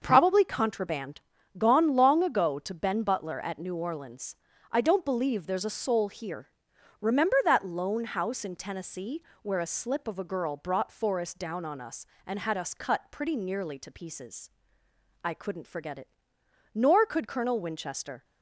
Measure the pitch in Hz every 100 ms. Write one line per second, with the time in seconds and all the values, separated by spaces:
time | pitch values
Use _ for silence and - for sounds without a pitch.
0 | - 254 349 403 381 - 220 - 175 147
1 | 135 - _ _ _ 185 220 269 320 254
2 | 262 311 359 214 165 143 - 165 190 208
3 | 202 190 160 135 160 - 180 170 170 156
4 | 135 120 - - _ _ _ 240 240 392
5 | 285 240 269 220 160 185 208 - - 233
6 | 208 - 214 131 - _ _ _ - _
7 | 214 254 349 523 403 254 190 170 185 226
8 | 226 190 185 254 196 175 202 190 - -
9 | 196 311 _ _ 202 185 170 - 233 285
10 | 233 185 175 190 165 143 175 185 - -
11 | 214 185 175 - 165 175 165 143 120 -
12 | - _ - 202 202 196 170 - - 226
13 | _ - 294 285 185 196 175 139 - -
14 | 170 - 120 - - _ _ _ _ _
15 | _ _ 170 160 - 175 - 170 151 139
16 | - _ _ _ _ _ _ 214 262 381
17 | 440 320 220 254 240 240 170 160 147 135
18 | - 123 _ _